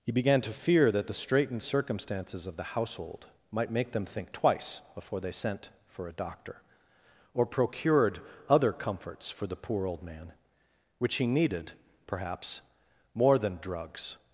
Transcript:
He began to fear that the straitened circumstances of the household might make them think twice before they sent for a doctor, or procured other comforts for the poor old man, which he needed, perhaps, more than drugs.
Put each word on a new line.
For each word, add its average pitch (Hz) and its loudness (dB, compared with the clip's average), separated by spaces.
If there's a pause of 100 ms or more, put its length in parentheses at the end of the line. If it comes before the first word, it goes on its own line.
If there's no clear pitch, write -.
He - -2
began 127 6
to 113 -8
fear 160 6
that 101 0
the 104 -6
straitened 131 0
circumstances 98 -4
of 82 -10
the 92 -8
household 92 -6 (240)
might 110 -2
make 120 0
them 101 -2
think 90 -8
twice - 0 (140)
before 98 -8
they 92 -6
sent 101 -6 (160)
for 87 -12
a 85 -12
doctor, - -10 (720)
or 123 2
procured 127 2 (260)
other 139 6
comforts - -6
for - -6
the 92 -6
poor 98 -4
old 87 -6
man, 82 -12 (680)
which 120 0
he 127 0
needed, 120 0 (340)
perhaps, 90 -6 (520)
more 131 6
than 101 0
drugs. 85 -8 (140)